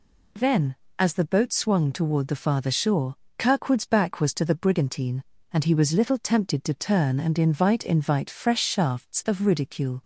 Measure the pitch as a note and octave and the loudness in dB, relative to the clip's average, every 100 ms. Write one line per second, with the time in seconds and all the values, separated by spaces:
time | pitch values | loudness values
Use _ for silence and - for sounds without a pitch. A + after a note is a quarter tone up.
0 | _ _ _ G#3 B3+ A#3 C#3 C3 - - | _ _ _ -2 2 2 0 -4 -16 -2
1 | F#3 - E3 F#3+ A#3 - G#3+ F#3+ D3 C3 | -2 0 0 2 0 -2 0 2 0 0
2 | D#3 D3+ C#3 C#3+ D#3 C#3 C3 C3 G#3+ F#3+ | 0 0 -2 -4 0 0 -2 -2 0 0
3 | C3 C#3 - - A#3+ C4+ - B3+ - G#3+ | -2 -8 -16 -4 0 0 0 -2 2 0
4 | F#3 - D3 - E3 D#3+ F#3+ F#3 C3+ - | 0 0 -2 0 -2 0 0 0 -2 -4
5 | B2+ B2+ - - _ E3 D3+ D#3 D3 E3 | -4 -6 -8 -20 _ -2 2 2 2 2
6 | A#3 C4+ - A3+ G3 C#3 - C#3+ - G3+ | 0 -2 0 0 0 -2 -2 -4 0 2
7 | C#3 C3 D#3+ D#3+ D#3+ D3 F#3 A3+ - E3 | 2 0 0 2 2 2 2 2 0 0
8 | D3 C#3+ D3 - A#3+ A#3 - - D3+ B2+ | 2 -2 -2 -4 -2 0 -2 0 0 -2
9 | _ - - F#3 G3+ D3+ C#3 - C3 B2+ | _ -6 -4 0 2 2 -2 -4 -4 -4